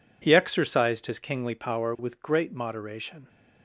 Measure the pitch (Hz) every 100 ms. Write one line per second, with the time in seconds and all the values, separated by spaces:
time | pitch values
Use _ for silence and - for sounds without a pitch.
0 | _ _ 156 160 180 - 147 139 117 113
1 | - 113 - 135 120 113 - 113 113 117
2 | 123 120 - 156 170 131 117 110 104 110
3 | - 160 131 _ _ _